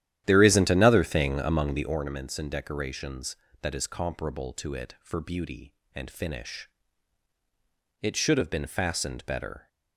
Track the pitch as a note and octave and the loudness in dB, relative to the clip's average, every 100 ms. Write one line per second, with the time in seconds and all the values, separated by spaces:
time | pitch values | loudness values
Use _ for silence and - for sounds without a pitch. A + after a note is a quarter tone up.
0 | _ _ - G2 G#2 G2 F#2 F2+ A2+ A2+ | _ _ 4 8 10 8 4 6 8 8
1 | D#2+ E2 C#2 C#2 C#2 D#2+ D2 C#2+ C#2+ D#2 | 4 2 2 0 0 0 0 -2 -4 -4
2 | C#2+ C#2 C2 - D2 D2 - D2 C2+ C2 | -4 -8 -8 -8 -6 -8 -6 -8 -6 -8
3 | C#2+ C2 - - _ _ D2+ C2+ - - | -10 -10 -12 -14 _ _ -8 -6 -8 -4
4 | F2 D#2+ D#2 C#2 C2 - D2+ C2+ B1 - | -4 -4 -6 -6 -10 -10 -8 -8 -10 -16
5 | - E2+ D2+ F2 D2+ B1 D#2+ _ _ - | -8 -8 -4 -6 -6 -10 -16 _ _ -12
6 | B1+ - E2+ C2 A#1 - - _ _ _ | -12 -8 -6 -6 -10 -14 -16 _ _ _
7 | _ _ _ _ _ _ _ _ _ _ | _ _ _ _ _ _ _ _ _ _
8 | G#2+ - - D#3 E2+ E2 C#2+ - F2+ - | -4 -2 2 2 0 -4 -4 -2 -2 -2
9 | D2+ B1 - B1+ G1+ - _ _ _ | -6 -8 -6 -6 -8 -14 _ _ _